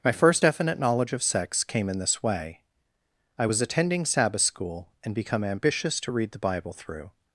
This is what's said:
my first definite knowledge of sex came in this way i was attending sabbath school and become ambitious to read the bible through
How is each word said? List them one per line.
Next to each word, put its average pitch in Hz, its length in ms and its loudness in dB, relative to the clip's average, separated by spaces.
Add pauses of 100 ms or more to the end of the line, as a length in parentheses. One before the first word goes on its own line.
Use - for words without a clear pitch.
my 127 80 6
first 165 320 6
definite 160 380 2
knowledge 120 340 2
of 123 100 -4
sex - 420 -2
came 104 240 0
in 95 100 -4
this - 240 -2
way 85 400 -2 (720)
i 117 100 0
was 110 180 2
attending 175 420 0
sabbath 107 380 2
school 87 500 -4 (120)
and 110 100 -4
become 107 300 -2
ambitious 147 580 -2
to - 100 -6
read 110 200 -2
the 110 60 -16
bible 90 340 -4
through 78 400 -12 (220)